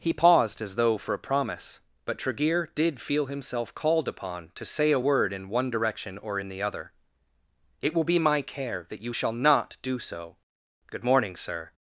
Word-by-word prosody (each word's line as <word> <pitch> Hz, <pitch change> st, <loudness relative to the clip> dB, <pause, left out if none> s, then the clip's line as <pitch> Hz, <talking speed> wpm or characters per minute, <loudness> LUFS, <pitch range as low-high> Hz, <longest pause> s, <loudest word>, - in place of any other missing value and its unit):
He 165 Hz, -, +1 dB
paused 155 Hz, -10 st, +5 dB
as 100 Hz, -1 st, -7 dB
though 115 Hz, -2 st, +4 dB
for -, -, -4 dB
a -, -, -3 dB
promise, 140 Hz, 0 st, -2 dB, 0.3 s
but -, -, -3 dB
Tregear 160 Hz, +2 st, 0 dB
did 155 Hz, -4 st, +1 dB
feel 145 Hz, +2 st, 0 dB
himself 130 Hz, -4 st, -5 dB
called 160 Hz, -2 st, +2 dB
upon 90 Hz, -3 st, -7 dB
to -, -, -9 dB
say 150 Hz, 0 st, +2 dB
a 140 Hz, -, +4 dB
word 130 Hz, -7 st, +2 dB
in 95 Hz, 0 st, -8 dB
one 125 Hz, +3 st, 0 dB
direction 110 Hz, -4 st, -2 dB
or 105 Hz, -1 st, -4 dB
in 100 Hz, 0 st, -5 dB
the 95 Hz, +1 st, -7 dB
other. 105 Hz, -, -4 dB, 0.9 s
"It 155 Hz, +4 st, 0 dB
will 165 Hz, -, +4 dB
be 175 Hz, +1 st, +3 dB
my 150 Hz, -2 st, +4 dB
care 135 Hz, -1 st, -6 dB
that 105 Hz, -, -9 dB
you 120 Hz, +2 st, -6 dB
shall 115 Hz, -, -1 dB
not 130 Hz, +2 st, +3 dB
do 130 Hz, -1 st, -2 dB
so. 85 Hz, -7 st, -8 dB, 0.5 s
Good 120 Hz, -, -9 dB
morning, 125 Hz, -9 st, +3 dB
sir." -, -, -6 dB
125 Hz, 195 wpm, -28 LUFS, 105-150 Hz, 0.9 s, paused